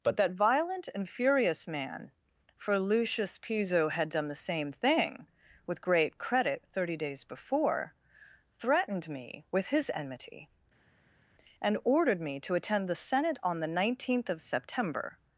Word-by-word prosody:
But -, -, +1 dB
that 205 Hz, -4 st, +4 dB
violent 290 Hz, -, +2 dB
and 200 Hz, -1 st, -4 dB
furious 250 Hz, -, +3 dB
man 145 Hz, -5 st, -7 dB, 0.5 s
(for 200 Hz, -1 st, +1 dB
Lucius 215 Hz, 0 st, +1 dB
Piso 190 Hz, -8 st, +1 dB
had 155 Hz, 0 st, -1 dB
done 155 Hz, -2 st, -2 dB
the 145 Hz, 0 st, 0 dB
same 155 Hz, -5 st, -2 dB
thing 280 Hz, -, +1 dB, 0.4 s
with 175 Hz, -2 st, -4 dB
great 170 Hz, -4 st, +3 dB
credit 255 Hz, +3 st, 0 dB
thirty 175 Hz, -3 st, -2 dB
days 145 Hz, -3 st, -5 dB
before) 285 Hz, +2 st, -1 dB, 0.6 s
threatened 235 Hz, -, 0 dB
me 145 Hz, 0 st, -11 dB
with 190 Hz, +1 st, 0 dB
his 295 Hz, 0 st, +1 dB
enmity, 130 Hz, -4 st, -10 dB, 1.1 s
and 210 Hz, -, +2 dB
ordered 255 Hz, -, +4 dB
me 140 Hz, -3 st, -5 dB
to 180 Hz, +6 st, -4 dB
attend 195 Hz, +2 st, 0 dB
the 175 Hz, -, -1 dB
senate 275 Hz, -, +2 dB
on 175 Hz, -2 st, 0 dB
the 155 Hz, -, -2 dB
nineteenth 240 Hz, -, 0 dB
of 170 Hz, -3 st, -3 dB
September. -, -, -3 dB
190 Hz, 145 wpm, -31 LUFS, 160-250 Hz, 1.1 s, that